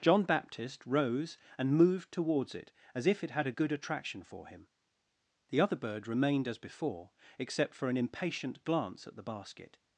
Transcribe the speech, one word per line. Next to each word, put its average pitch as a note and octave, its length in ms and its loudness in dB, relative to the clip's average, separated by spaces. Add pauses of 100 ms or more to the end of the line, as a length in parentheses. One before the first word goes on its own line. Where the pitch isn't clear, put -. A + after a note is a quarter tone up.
John F#3+ 220 6
Baptist - 600 -2
rose C3+ 520 0 (200)
and C3+ 180 2
moved F3+ 360 6
towards D#3 440 0
it, - 160 -12 (240)
as B2 100 -4
if G3 180 2
it E3+ 80 -8
had C#3+ 140 -2
a C3 60 -2
good D3 240 0
attraction C#3 500 -6
for F2 240 -14
him. F2+ 220 -18 (800)
The C3+ 120 2
other G3 160 4
bird G#2+ 300 -6
remained C3+ 400 2
as A#2 120 -4
before, F2+ 520 -6 (280)
except - 360 -2
for C3+ 140 -2
an B2+ 80 2
impatient C3 680 -4
glance D3+ 420 -2
at - 100 -16
the G#2 60 -14
basket. G2+ 560 -12 (180)